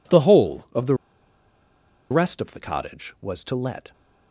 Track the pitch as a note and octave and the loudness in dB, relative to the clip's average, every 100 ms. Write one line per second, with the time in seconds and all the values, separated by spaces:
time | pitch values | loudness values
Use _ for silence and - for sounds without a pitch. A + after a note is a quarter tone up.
0 | - F3 C#3+ G3 F#2 C#2 - - B2+ C3+ | 4 4 6 6 4 -4 -6 -6 -2 -4
1 | _ _ _ _ _ _ _ _ _ _ | _ _ _ _ _ _ _ _ _ _
2 | _ C#3+ F3+ - F2+ - - D2 - - | _ -2 -2 -4 -10 -12 -8 -6 -8 -14
3 | - - G2 F2 - B2+ B2+ G#2 - _ | -20 -14 -10 -10 -6 -6 -6 -8 -16 _
4 | _ _ _ | _ _ _